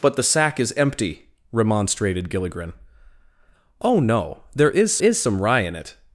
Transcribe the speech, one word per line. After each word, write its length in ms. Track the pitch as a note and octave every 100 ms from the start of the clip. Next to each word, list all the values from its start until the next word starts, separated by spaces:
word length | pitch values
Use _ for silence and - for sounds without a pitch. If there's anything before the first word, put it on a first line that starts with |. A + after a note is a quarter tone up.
"But 140 | C#3+
the 80 | C3+
sack 360 | A#2+ D#3+ D#3 C#3+
is 120 | A#2+
empty!" 580 | - C#3 C3+ G2 D2+ - _ _
remonstrated 800 | A#2 A2 G#2+ G2 - G2+ F2+ F2+
Gilligren. 420 | F#2+ F2+ F2 E2+ - - - - - - _ _ _ _ _
"Oh, 180 | B3 A3+
no; 420 | A#2 A2+ D#2 - -
there 200 | C3 D3
is 260 | F3+ G#3+ -
is 240 | A3 A#3
some 180 | B2 G2
rye 220 | G#2 B2
in 140 | F2 E2+
it." 220 | - - -